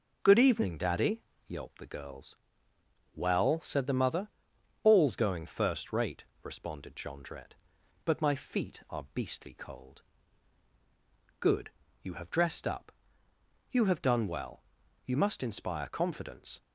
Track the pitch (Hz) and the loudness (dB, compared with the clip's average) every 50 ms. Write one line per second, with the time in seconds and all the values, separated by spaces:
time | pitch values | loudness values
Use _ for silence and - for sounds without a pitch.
0 | _ _ _ _ _ 196 196 214 262 269 220 - - 92 85 76 90 90 87 87 | _ _ _ _ _ 8 8 8 8 6 4 2 0 -4 -2 -2 0 0 2 2
1 | 113 160 226 226 _ _ _ _ _ _ 85 78 65 64 _ - - 73 - 76 | 0 0 0 -4 _ _ _ _ _ _ -8 -8 -8 -10 _ -16 -12 -10 -10 -10
2 | 71 71 67 69 - - - _ _ _ _ _ _ _ _ _ _ _ _ _ | -8 -10 -12 -12 -14 -18 -20 _ _ _ _ _ _ _ _ _ _ _ _ _
3 | _ _ _ - 87 90 90 90 101 127 156 160 - - - 143 127 135 131 127 | _ _ _ -4 0 2 4 4 4 2 2 0 -4 -2 -2 -2 0 0 0 0
4 | 131 127 127 175 208 - _ _ _ _ _ _ _ _ _ _ _ 220 220 190 | 0 0 0 -2 -6 -6 _ _ _ _ _ _ _ _ _ _ _ 8 8 8
5 | 156 123 98 - 113 101 92 85 80 - - - 110 92 85 - - - - 113 | 6 4 4 2 2 2 2 -2 -6 -8 -2 0 0 0 0 -4 -8 -4 -2 -2
6 | 120 90 71 - - _ _ _ _ - - - - 85 76 73 71 71 71 - | -2 -2 -4 -10 -18 _ _ _ _ -12 -12 -8 -6 -8 -8 -8 -10 -12 -14 -10
7 | - 73 71 71 69 - 78 69 - - - _ _ _ _ _ _ _ _ _ | -10 -10 -10 -10 -12 -12 -12 -12 -14 -18 -20 _ _ _ _ _ _ _ _ _
8 | _ - 151 - 160 147 143 - - - - 208 123 87 - - - - 85 78 | _ -2 0 2 2 0 0 0 -6 -6 -4 -4 -4 -4 -10 -18 -12 -8 -8 -8
9 | 69 - _ 131 110 - - - - 69 65 - - - 67 65 65 65 69 - | -8 -6 _ -4 -4 -4 -6 -10 -10 -16 -16 -14 -12 -12 -12 -14 -14 -20 -20 -20
10 | _ _ _ _ _ _ _ _ _ _ _ _ _ _ _ _ _ _ _ _ | _ _ _ _ _ _ _ _ _ _ _ _ _ _ _ _ _ _ _ _
11 | _ _ _ _ _ _ _ _ - 175 110 67 64 - _ _ _ _ _ _ | _ _ _ _ _ _ _ _ 2 2 2 2 -2 -12 _ _ _ _ _ _
12 | _ 95 85 - 87 - - 160 175 165 - - - 107 80 - - - _ _ | _ -8 -8 -8 -10 -4 0 0 0 0 -2 -4 -4 -4 -4 -4 -8 -18 _ _
13 | _ _ _ _ _ _ _ _ _ _ _ _ _ _ - 247 220 190 180 - | _ _ _ _ _ _ _ _ _ _ _ _ _ _ 0 0 2 2 0 0
14 | - 131 120 117 110 92 85 73 65 62 - - _ _ _ _ _ _ _ _ | 2 2 2 2 0 -2 -2 -4 -6 -8 -12 -18 _ _ _ _ _ _ _ _
15 | _ - 127 135 185 208 - - 135 117 104 - - 92 85 78 76 - - - | _ -4 0 0 0 0 0 -4 -4 -6 -6 -6 -6 -4 -4 -4 -4 -6 -2 -2
16 | 175 185 - - 78 65 62 60 - - - - _ _ | -2 -2 -2 -6 -10 -12 -12 -14 -14 -16 -16 -16 _ _